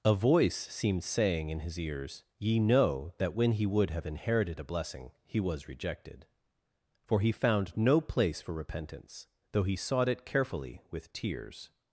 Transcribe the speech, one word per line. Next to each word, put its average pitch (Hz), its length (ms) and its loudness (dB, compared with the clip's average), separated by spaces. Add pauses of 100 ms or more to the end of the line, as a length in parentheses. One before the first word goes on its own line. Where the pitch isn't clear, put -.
A 107 120 6
voice 117 420 4
seemed - 460 -2
saying 85 460 0
in 78 100 -4
his 80 180 -6
ears, 73 460 -6 (160)
"Ye 110 200 2
know 107 600 4
that 90 180 0
when 120 180 4
he 107 140 0
would 98 240 2
have 80 160 -4
inherited 85 540 -2
a 73 100 -10
blessing 80 400 -6 (140)
he 110 160 -2
was 82 260 -2
rejected; 73 580 -10 (800)
for 107 140 2
he 110 140 2
found 107 440 0
no 131 240 4
place 98 400 0
for 87 120 -8
repentance, 78 760 -10 (240)
though 101 140 0
he 98 100 0
sought 127 320 0
it 123 180 -2
carefully 71 640 -4
with - 240 -10
tears." 60 580 -8 (220)